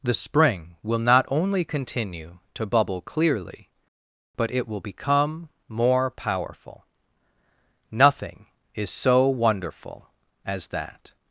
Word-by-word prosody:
The 120 -1 +1
spring 100 - +2
will 115 +1 -2
not 125 +3 +5
only 180 +6 0
continue 100 - -6 0.2
to 110 - -4
bubble 105 -4 0
clearly 150 - -2 0.7
but 115 - -1
it 125 -1 -2
will 105 -3 -6
become 145 - -1 0.2
more 125 +3 +2
powerful. - - -7 1.1
Nothing 140 +6 +3 0.3
is 105 -1 -4
so 130 0 +4
wonderful 110 - -2 0.4
as 95 -5 -4
that. - - -8
120 Hz, 110 wpm, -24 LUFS, 105-140 Hz, 1.1 s, not